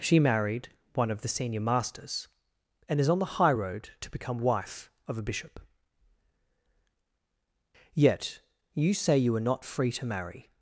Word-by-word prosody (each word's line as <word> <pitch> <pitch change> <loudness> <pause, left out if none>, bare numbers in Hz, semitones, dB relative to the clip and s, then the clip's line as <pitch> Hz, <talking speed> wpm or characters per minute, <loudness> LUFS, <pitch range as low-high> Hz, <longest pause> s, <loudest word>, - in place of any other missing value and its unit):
She 165 -2 +6
married 115 -4 +2 0.3
one 120 -4 +2
of 110 0 -5
the - - -5
senior 115 -1 -2
masters, 120 +1 -2 0.6
and 150 - +1
is 140 - +4
on 170 +3 +4
the 190 - -3
high 170 -5 +7
road 100 -7 -4
to - - -10
become 125 -1 -6
wife 115 -5 -1 0.2
of - - -5
a 110 - -5
bishop."" - - -6 2.3
Yet - - +3 0.3
you 155 +6 +3
say 190 -7 +4
you 120 -3 +3
are 110 - 0
not 125 +3 -1
free 130 -4 -1
to 130 - -5
marry 95 -7 -7
125 Hz, 160 wpm, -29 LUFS, 110-145 Hz, 2.3 s, high